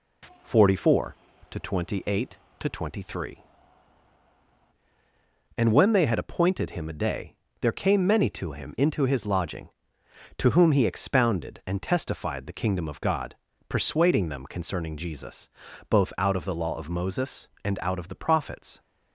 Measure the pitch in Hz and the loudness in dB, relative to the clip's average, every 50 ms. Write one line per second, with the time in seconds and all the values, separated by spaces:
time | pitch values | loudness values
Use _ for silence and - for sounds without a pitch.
0 | _ _ _ _ - - - _ _ - - 113 104 95 98 - - 160 139 82 | _ _ _ _ -20 -20 -20 _ _ 2 6 8 8 8 6 4 4 4 4 4
1 | 57 - - _ _ _ _ _ - _ - 101 - - 101 90 90 - 104 101 | 2 -2 -10 _ _ _ _ _ -20 _ -10 -10 -6 -2 -2 -2 -2 -2 -4 -4
2 | - - 104 98 127 - - _ _ _ _ _ - 147 - - 80 76 - 101 | -2 -2 -2 -2 -2 -4 -8 _ _ _ _ _ -8 -6 -6 -4 -8 -6 -6 -8
3 | 92 - - 90 78 55 - - - _ _ _ _ _ _ _ _ _ _ _ | -10 -8 -6 -6 -6 -6 -10 -16 -20 _ _ _ _ _ _ _ _ _ _ _
4 | _ _ _ _ _ _ _ _ _ _ _ _ _ _ _ _ _ _ _ _ | _ _ _ _ _ _ _ _ _ _ _ _ _ _ _ _ _ _ _ _
5 | _ _ _ _ _ _ _ _ _ _ - - 117 117 107 131 185 226 226 196 | _ _ _ _ _ _ _ _ _ _ -2 2 2 6 6 6 6 6 4 4
6 | 160 113 117 95 - - - - 170 180 185 - 98 - - 92 78 78 78 76 | 4 4 2 0 -2 -4 -2 2 2 2 2 0 -4 -4 -4 -6 -6 -6 -4 -2
7 | 104 107 67 53 - - _ _ _ _ _ _ - 117 - - - 190 202 202 | -2 -2 -2 -4 -8 -12 _ _ _ _ _ _ -2 -2 -2 0 0 2 2 4
8 | 180 185 214 226 165 107 - - 101 80 71 73 71 - - - 139 156 - - | 4 2 2 2 2 0 0 -4 -6 -6 -6 -8 -10 -8 0 2 2 2 2 0
9 | 139 123 139 123 - 104 101 95 87 80 - 52 - - _ _ _ _ _ _ | 0 2 2 0 0 0 0 0 0 -2 -6 -12 -12 -14 _ _ _ _ _ _
10 | _ _ _ - - - - - - 123 104 170 175 165 139 143 117 95 - - | _ _ _ -20 -20 -16 -8 2 2 4 6 6 6 6 6 4 4 2 0 -2
11 | - - - 131 120 117 104 87 67 58 - - _ - 98 95 - - 180 170 | -6 0 2 2 2 4 2 0 -4 -6 -14 -10 _ -4 -4 -4 0 0 0 0
12 | - - - - - 85 71 67 67 - - - - 107 98 90 82 76 73 - | 0 -2 -4 -4 -4 -6 -6 -6 -8 -10 -8 -2 0 0 0 0 -2 -6 -6 -4
13 | - 98 87 69 62 62 - _ _ _ _ _ _ _ - 117 - - - 151 | -2 -2 -2 -2 -6 -10 -12 _ _ _ _ _ _ _ -2 -2 -2 0 2 2
14 | 170 180 165 113 90 80 73 65 67 - - 90 85 - 98 90 82 80 80 73 | 2 4 4 2 0 0 -4 -8 -10 -8 -8 -6 -6 -4 -4 -4 -4 -4 -6 -6
15 | 85 85 78 71 69 58 - - - _ _ - - - - - - _ - 104 | -6 -6 -6 -8 -10 -12 -14 -14 -16 _ _ -20 -20 -20 -20 -20 -4 _ 4 4
16 | 95 - - - 101 98 95 92 78 95 85 82 82 82 80 - 76 80 87 87 | 4 2 -2 0 0 0 0 0 -2 -2 -2 -2 -2 -2 -4 -4 -4 -4 -2 -2
17 | 90 95 95 131 131 - - - - _ _ _ - 104 98 - - 92 92 90 | -2 -2 -2 -4 -6 -6 -8 -14 -14 _ _ _ -4 -4 -4 -2 -2 -2 -2 -4
18 | 85 - 92 _ - - 160 156 - - 76 - - - - - _ _ _ _ | -6 -10 -12 _ 2 2 2 2 2 -6 -12 -12 -12 -14 -14 -16 _ _ _ _
19 | _ _ | _ _